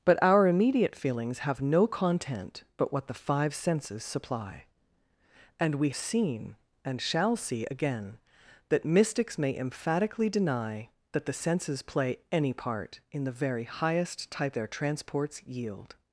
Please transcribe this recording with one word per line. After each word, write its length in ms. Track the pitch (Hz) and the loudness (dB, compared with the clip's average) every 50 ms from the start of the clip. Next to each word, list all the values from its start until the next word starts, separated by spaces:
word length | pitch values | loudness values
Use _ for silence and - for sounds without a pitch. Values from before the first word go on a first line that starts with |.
| _ | _
But 140 | 180 170 - | 6 6 6
our 260 | - 185 190 208 196 | 6 6 8 8 8
immediate 480 | 180 175 180 220 254 269 262 202 - - | 8 6 6 4 4 6 4 2 2 0
feelings 440 | - - 135 123 117 117 120 127 - | -2 -2 -2 -2 0 -2 -4 -4 -2
have 220 | - 143 135 - | -2 -2 -2 0
no 240 | 135 139 156 175 214 | 0 2 4 4 4
content 760 | 226 - - 190 175 175 175 - - 131 98 92 - - - - _ _ | 4 2 0 0 2 2 0 -2 -4 -6 -6 -8 -10 -14 -18 -20 _ _
but 140 | - 135 - | -2 -2 0
what 160 | - 135 - | 0 -4 -4
the 60 | - 120 | -6 -12
five 400 | - - - 143 143 147 151 147 | -8 -2 0 2 2 2 0 -2
senses 500 | - - 175 170 151 - - 101 110 - | -2 0 0 0 0 -2 -6 -10 -10 -10
supply; 600 | - - 147 - - 135 113 107 95 82 73 - _ _ _ _ _ _ _ _ _ _ _ _ _ _ - - _ _ - | -6 -6 -6 -4 -4 -6 -6 -4 -8 -12 -14 -18 _ _ _ _ _ _ _ _ _ _ _ _ _ _ -20 -20 _ _ 0
and 160 | 170 160 147 | 0 0 2
we 160 | 139 151 143 127 | 2 0 0 0
seen 600 | - - - - 233 226 160 123 110 - - 107 _ _ _ _ _ _ | -4 -6 -2 0 2 2 0 -2 -4 -8 -12 -14 _ _ _ _ _ _
and 160 | 139 131 120 | -6 -6 -4
shall 360 | - - - 165 185 226 240 | -4 0 0 2 2 2 0
see 280 | 220 - - 127 113 110 | -2 -2 -6 -4 -4 -4
again 520 | - 135 127 151 143 127 110 101 98 117 - _ _ _ _ - - - - _ _ | -6 -4 -2 -2 -2 -2 -2 -6 -10 -12 -16 _ _ _ _ -20 -20 -20 -20 _ _
that 160 | 151 147 - | 0 0 2
mystics 540 | 151 165 190 220 - - - 226 - - - | 4 6 6 6 4 2 -2 -2 -2 -2 -2
may 160 | 147 135 127 | -2 -2 -2
emphatically 760 | - 127 127 - - - 165 160 175 208 214 - - 220 220 | -2 -4 -6 -6 -4 -2 0 2 2 0 -2 0 0 0 0
deny 600 | 202 208 196 156 131 120 113 110 107 107 113 - _ _ _ _ | 2 2 2 2 2 0 -2 -4 -6 -8 -10 -14 _ _ _ _
that 120 | - 147 - | -4 -4 -2
the 80 | - | -2
senses 500 | 139 - - 170 170 180 - - 143 131 | -6 -2 -2 0 0 0 -2 -4 -6 -6
play 360 | - - - 147 135 127 123 - _ _ | -8 -4 -2 -2 0 0 -4 -6 _ _
any 200 | - 165 147 135 | 0 0 2 0
part 460 | 120 - - 123 113 104 90 - - - _ _ | -2 -4 -4 -4 -4 -4 -6 -8 -14 -20 _ _
in 100 | - 147 | -6 -4
the 80 | 139 131 | -4 -4
very 320 | 120 123 147 135 127 117 | -2 -2 -2 -2 -2 -2
highest 680 | 117 - - - 160 160 165 175 175 - - - - _ | -4 -6 -4 -2 0 2 2 0 0 -2 -6 -12 -12 _
type 280 | - - 143 139 | -4 -4 -4 -2
their 160 | - 120 110 - | -2 -4 -4 -4
transports 760 | - - 151 143 151 147 - - - 143 143 139 - - | -4 -4 -2 -2 -2 -4 -8 -4 -2 -2 -2 -2 -6 -14
yield. 540 | _ - 127 123 120 110 98 98 120 - - _ _ _ | _ -10 -8 -8 -6 -8 -8 -10 -14 -18 -20 _ _ _